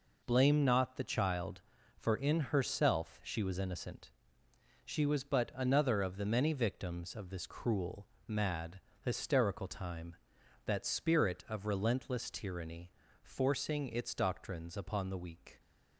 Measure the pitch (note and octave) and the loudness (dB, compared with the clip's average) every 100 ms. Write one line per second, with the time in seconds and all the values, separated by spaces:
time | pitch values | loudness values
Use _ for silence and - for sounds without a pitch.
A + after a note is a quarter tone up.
0 | _ _ - A#2+ C#3 D3+ C#3 B2 B2+ - | _ _ 2 6 6 6 6 4 2 -2
1 | B2+ - F#2+ F2+ F2+ F#2 _ _ - - | -4 2 2 2 -2 -8 _ _ -20 -4
2 | - G#2+ C#3 E3 C3+ C#3+ B2+ - C#3+ E2 | 0 2 2 2 2 0 0 2 4 4
3 | E2 - - - F#2+ F2+ F#2+ F2 - F2 | -2 -10 -6 -2 0 0 -2 -4 -8 -12
4 | - _ _ _ _ _ _ _ - - | -18 _ _ _ _ _ _ _ -6 0
5 | D3 D3 - C3+ B2 B2+ B2+ C#3 C3+ G#2 | 0 0 0 0 0 0 4 4 4 2
6 | F#2+ F#2+ G2+ A#2 D3+ C#3+ A2 - F2+ F2 | 0 0 0 2 2 2 0 0 -4 -4
7 | E2+ A2 F#2 F#2 - - B2 G#2 F2 G2 | -6 -8 -8 -8 -8 -4 0 0 0 -6
8 | - - - G#2+ G2+ E2 E2 F#2 _ _ | -14 -20 -4 0 0 -2 -6 -12 _ _
9 | - - - C3+ G#2+ - F#2+ - F2+ E2+ | -4 -4 2 4 4 0 -8 -6 -6 -6
10 | E2+ E2+ _ _ - - - G2+ - - | -8 -14 _ _ -20 -10 -4 -2 -2 -4
11 | - E3 G#2 F2+ - G#2+ G#2 G2 G#2+ B2+ | 2 4 4 0 -6 -4 0 2 2 0
12 | - B2 - - G2 F2 E2 E2 F2 _ | -2 -6 -4 -6 -6 -4 -6 -8 -12 _
13 | _ - - - C3+ C#3 - D3 C#3+ A#2+ | _ -20 -16 0 0 0 -2 -4 -2 -4
14 | - - G2 F2 - E2+ E2 G2+ - G#2 | -6 0 0 0 -6 -6 -6 -8 -4 -2
15 | F#2+ F#2+ F2+ E2 - - _ _ _ | -2 -4 -6 -12 -20 -20 _ _ _